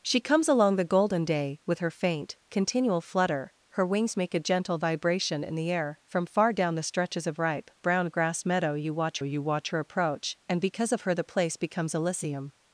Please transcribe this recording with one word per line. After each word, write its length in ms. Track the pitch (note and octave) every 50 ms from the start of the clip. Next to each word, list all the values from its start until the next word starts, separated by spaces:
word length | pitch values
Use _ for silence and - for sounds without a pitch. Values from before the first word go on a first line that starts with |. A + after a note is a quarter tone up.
| _
She 160 | - - B3
comes 280 | - - D4 D#4+ D#4+
along 300 | D#4 C#4+ A#3+ G#3 G3+ G3
the 80 | F#3 F3+
golden 400 | D#3+ F#3+ F#3+ G3+ G#3 G3 E3+ E3
day 340 | E3 D#3+ D3 C#3+ C#3 C#3 - _
with 100 | - F3 -
her 120 | F3+ E3
faint, 460 | - - - F3+ E3 D3 - - - _ _ _
continual 520 | - G#3 G3 - - B3 B3+ A#3+ F#3 E3+
flutter; 520 | - - - F#3+ F#3 F3 D#3 C#3 C3 - _ _ _ _ -
her 100 | - F#3
wings 320 | F3+ G3 G#3 A3+ A3+ -
make 160 | G3 F3+ F3 -
a 60 | E3
gentle 400 | D#3 - F#3 F#3 F#3 - F3 D#3
vibration 640 | F3 E3 D#3+ D#3+ - E3+ F3 F#3+ - - E3+ D3 D3+
in 100 | - D#3+
the 180 | D#3+ D#3+ E3+
air; 280 | F3 F3 D#3 D3 D3 _ _
from 180 | _ - F3+ F3
far 280 | - - G#3 G#3+ A#3 G#3+
down 200 | G3 F3+ F3 E3
the 80 | D#3+
stretches 460 | D#3 - - F3+ F3+ F3 - F3+ D#3
of 100 | F3 D3+
ripe, 320 | E3 E3 E3 D3+ C3+ - - _ _
brown 260 | - F3 F3 F#3 F3 E3+
grass 380 | - F3 E3 E3 E3 - -
meadow 260 | F#3 F3+ F#3 F3 D3+
you 220 | D3 D3+ D3+ D#3 D3+
watch 260 | D#3+ D#3+ D#3+ - -
you 240 | C#3 C#3 C#3+ D3
watch 280 | C#3+ D#3 D3+ D3+ - -
her 80 | -
approach, 640 | D#3+ D3+ _ - G3 F3 D#3 C#3+ - - - - _ _
and 120 | - F3+ F3
because 320 | F3 F#3+ - - A#3 A3+
of 100 | B3 G#3
her 120 | - F#3+ F3
the 100 | F3 D#3+
place 320 | - - G3 F3 E3 -
becomes 380 | - E3+ D#3+ - F#3 E3 D#3 -
Elysium. 580 | D#3+ D#3+ F3 F#3 - - D3+ C#3+ C#3 C3+ C#3+ _ _ _ _